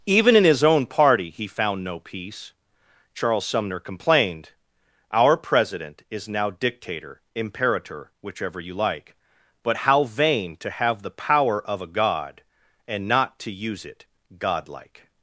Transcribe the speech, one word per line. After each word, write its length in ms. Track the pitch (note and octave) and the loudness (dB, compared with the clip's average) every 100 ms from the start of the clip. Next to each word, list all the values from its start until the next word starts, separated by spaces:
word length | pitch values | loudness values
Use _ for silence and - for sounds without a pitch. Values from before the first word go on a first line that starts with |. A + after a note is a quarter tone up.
| - | 4
Even 280 | G3+ A3 | 4 6
in 80 | A3 | 6
his 200 | F3+ C3 | 6 6
own 240 | D3+ D#3 B2+ | 4 4 2
party 420 | - C#3+ A#2 E2+ | 4 4 4 0
he 160 | - | -10
found 380 | G#2 - G#2+ G2 | -10 -4 -4 -4
no 160 | F#2 E2+ | -6 -10
peace. 540 | - F#2+ F2+ - - _ _ _ _ _ _ | -12 -14 -12 -14 -18 _ _ _ _ _ _
Charles 320 | - A#2+ A2 | -4 0 0
Sumner 340 | - A#2 G#2 F#2 | 0 -2 -2 -8
complained: 720 | - F#2 - D#3 G2+ D#2+ - _ _ _ _ _ _ | -10 -4 2 4 2 -4 -16 _ _ _ _ _ _
"Our 260 | A2 C3 D#3+ | 4 4 4
President 640 | - C3 A2 F#2 D#2 D2+ _ | 2 2 2 -4 -12 -16 _
is 180 | G#2+ A2 | -12 -6
now 220 | G#2 G#2 | -4 -4
dictator, 720 | F#2 B2 - - D#2+ D2 - _ | -2 -4 -4 -12 -12 -12 -20 _
imperator 760 | A#2 A2 - B2+ G2+ - D2+ C2+ _ | -8 -8 -2 -2 -2 -6 -16 -16 _
whichever 380 | G2+ - F#2+ F2 | -16 -8 -8 -8
you 140 | F2 | -10
like; 420 | F2+ G#2 D#2 _ _ _ _ _ _ | -4 -2 -4 _ _ _ _ _ _
but 160 | A#2 | -4
how 300 | A2+ - C#3 | 0 4 4
vain 500 | C3 G#2+ D#3 B2+ F2+ D#2 | 2 0 0 0 -4 -10
to 140 | G#2 | -12
have 320 | - A#2 A2+ | -2 -2 -2
the 80 | G2 | -8
power 500 | - - D3 C3 G#2 | -10 0 2 2 0
of 160 | - G2 | -4 -8
a 60 | F2 | -6
god 560 | F#2+ G#2+ D#2+ C#2+ - _ _ _ _ - | 0 0 0 -6 -14 _ _ _ _ -10
and 220 | G#2 G2 | -8 0
not 300 | B2+ C3 _ | 0 0 _
to 100 | A#2 | -12
use 340 | F#2+ A2 G2+ | -8 -8 -8
it 200 | D2 - - _ _ F2+ | -12 -18 -20 _ _ -6
godlike." 720 | G2+ E2+ D2+ C#2 - - _ _ | -2 -2 -6 -18 -18 -20 _ _